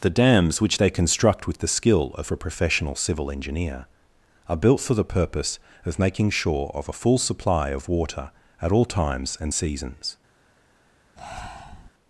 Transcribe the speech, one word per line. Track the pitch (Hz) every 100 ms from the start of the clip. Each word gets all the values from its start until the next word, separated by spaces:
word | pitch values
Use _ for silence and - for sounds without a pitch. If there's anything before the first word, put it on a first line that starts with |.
The | 95
dams | 85 127 113 85 -
which | 107 -
they | 98
construct | - 85 - 113 98 -
with | -
the | -
skill | - 120 95 69 -
of | 78
a | 80
professional | - - 85 - 76 65
civil | - 76 71
engineer, | 69 67 78 85 65 65 _ _ _ _ _ -
are | 82
built | 110 139
for | -
the | 110
purpose | 98 95 80 76 - - _ - -
of | 82
making | 95 92 107
sure | - 90 71 71
of | 71 -
a |
full | - 117 127
supply | - - 101 85 71
of | 69 80
water | 85 80 - 67 _ _ _
at | 85
all | 107 117
times | - 73 65 67 -
and | 76
seasons. | - 80 71 67 65 - - _ _ _ _ _ _ _ _ _ - - - - - - - - _